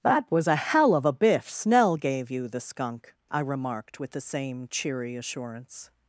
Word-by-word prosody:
"That 295 -5 +3
was 165 +1 +2
a 155 - +5
hell 290 - +5
of 145 - 0
a 150 - +4
biff 220 +12 +3
Snell 225 -5 +4
gave 135 -4 -3
you, 130 -1 -4
the 125 +2 -7
skunk," 120 -2 -8 0.2
I 150 - -1
remarked 130 -3 -6
with 135 -2 -8
the 145 - -7
same 130 -3 -7
cheery 125 -3 -4
assurance. 120 - -10
135 Hz, 185 wpm, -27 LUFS, 125-155 Hz, 0.2 s, a